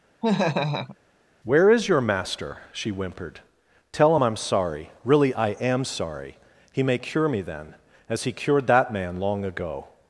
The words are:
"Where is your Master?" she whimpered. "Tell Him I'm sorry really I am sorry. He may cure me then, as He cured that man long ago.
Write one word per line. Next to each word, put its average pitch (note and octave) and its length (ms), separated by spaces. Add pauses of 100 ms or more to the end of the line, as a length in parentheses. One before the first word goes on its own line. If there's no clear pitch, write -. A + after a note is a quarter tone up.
(1400)
"Where D#3+ 240
is A3+ 200
your D#3+ 100
Master?" F#2+ 600 (120)
she - 200
whimpered. F2+ 500 (500)
"Tell D#3 240
Him D3 100
I'm A2 140
sorry E2 540 (140)
really C#3 280
I G#2+ 200
am B2+ 320
sorry. D2 520 (340)
He C3 120
may B2+ 160
cure D#3 300
me A2+ 120
then, D#2+ 360 (340)
as A2+ 140
He B2 80
cured C#3+ 340
that B2 260
man F#2 260
long G2+ 280
ago. F2 400 (220)